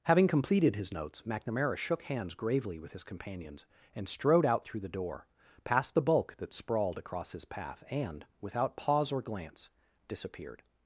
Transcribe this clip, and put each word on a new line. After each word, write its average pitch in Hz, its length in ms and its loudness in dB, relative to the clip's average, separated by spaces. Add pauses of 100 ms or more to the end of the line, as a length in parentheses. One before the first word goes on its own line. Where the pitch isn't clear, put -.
Having 180 220 8
completed 165 480 4
his 101 160 -4
notes, 78 300 -6
McNamara 113 560 -2
shook - 260 -2
hands 107 300 -4
gravely 110 460 -2
with 80 140 -12
his 92 100 -6
companions 85 640 -10 (300)
and 98 140 -4
strode 156 360 4
out 117 180 2
through - 160 -8
the 95 100 -6
door, 90 380 -6 (360)
past 127 300 2
the 160 80 6
bulk 139 360 4
that - 160 -4
sprawled 104 440 0
across - 360 -6
his 85 120 -8
path, - 440 -10
and, 104 360 -6 (140)
without 120 360 -2
pause 147 360 2
or 135 100 -2
glance, - 480 -8 (380)
disappeared. - 560 -8 (220)